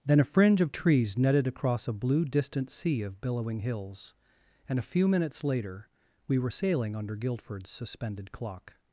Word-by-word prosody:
Then 145 +1 +7
a - - +8
fringe 195 +6 +6
of 165 -5 +2
trees 125 - +3
netted 135 +1 +4
across 125 -2 -2
a 120 - -1
blue, 130 +10 +1
distant 140 -1 -1
sea 155 -9 -1
of 95 -1 -10
billowing 115 -3 -3
hills, 100 -4 -7 0.5
and 130 -1 -1
a - - -4
few 185 +8 +2
minutes 170 -6 +1
later 110 -7 -3 0.4
we 135 -1 +2
were 125 -1 -2
sailing 125 - -1
under 105 0 -6
Guildford's 105 -5 -6
suspended 105 -4 -8
clock. 105 -6 -11
125 Hz, 175 wpm, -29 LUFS, 110-145 Hz, 0.5 s, a